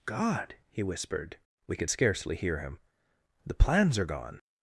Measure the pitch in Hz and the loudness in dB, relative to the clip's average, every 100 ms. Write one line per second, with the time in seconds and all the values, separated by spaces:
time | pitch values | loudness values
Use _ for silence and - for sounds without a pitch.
0 | - 110 226 180 - - _ - 98 90 | -6 -2 0 0 -4 -14 _ -4 -4 -4
1 | - 80 80 - _ _ - 90 82 - | -4 -6 -6 -14 _ _ -8 -4 -2 2
2 | 120 92 - 80 92 76 71 69 _ _ | 2 2 -4 -2 -2 -2 -6 -10 _ _
3 | _ _ _ _ - - - 180 196 110 | _ _ _ _ -12 4 6 6 4 2
4 | 85 71 60 - _ _ | -2 -4 -8 -14 _ _